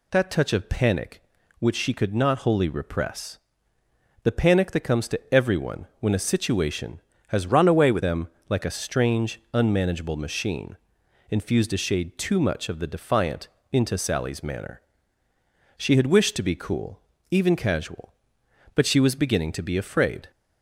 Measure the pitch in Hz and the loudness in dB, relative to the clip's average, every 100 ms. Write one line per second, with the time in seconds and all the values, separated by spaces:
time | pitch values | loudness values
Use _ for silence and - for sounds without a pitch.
0 | _ 185 190 - 143 104 - - 120 87 | _ 0 0 0 2 0 -2 0 2 2
1 | 55 - _ _ _ _ 117 - - 120 | -4 -16 _ _ _ _ 0 0 -4 -2
2 | 101 110 139 135 120 107 87 71 - - | -2 0 0 0 0 2 0 -2 -6 -4
3 | 65 - - - _ _ _ _ _ _ | -4 -8 -16 -18 _ _ _ _ _ _
4 | _ _ 117 - 170 180 190 165 - 117 | _ _ -4 2 4 4 2 -4 0 -2
5 | - - _ 131 120 90 62 50 - _ | -2 -8 _ 2 4 -2 -2 -10 -14 _
6 | 107 95 - 185 - 107 76 - 57 - | 0 0 0 -2 0 0 0 -4 -10 -12
7 | _ _ _ 104 90 135 175 160 143 98 | _ _ _ -4 2 4 6 6 4 4
8 | 90 82 85 _ _ 101 87 - - 131 | 0 -2 -4 _ _ -2 -2 -8 -4 0
9 | 120 113 113 - _ 120 113 101 90 85 | 2 2 -2 -6 _ 0 2 2 2 -2
10 | 80 78 73 - 107 73 50 - _ _ | -4 -6 -6 -4 -4 -6 -8 -18 _ _
11 | _ _ _ 107 - 120 107 95 - 95 | _ _ _ -4 2 2 2 -2 0 -2
12 | 85 - - 196 120 - - 80 82 - | -2 -8 -2 0 0 -2 -8 -6 -6 -8
13 | - 120 85 65 - _ _ 135 113 92 | 0 0 0 -4 -14 _ _ 0 0 -2
14 | - 73 64 71 76 64 50 - _ _ | -2 -4 -4 -8 -8 -8 -10 -16 _ _
15 | _ _ _ _ _ _ _ _ - 131 | _ _ _ _ _ _ _ _ 2 4
16 | 127 196 208 - 95 82 - 76 52 - | 6 4 4 -2 -2 -4 -4 -6 -6 -14
17 | _ _ _ 185 180 170 110 80 - 85 | _ _ _ 0 2 0 0 -2 -4 -14
18 | - _ _ _ _ _ - - 143 139 | -18 _ _ _ _ _ -4 -2 2 4
19 | 131 131 143 101 80 - 82 90 - - | 2 2 0 0 -2 -6 -4 -4 -2 0
20 | 101 - - _ _ _ | 0 -2 -16 _ _ _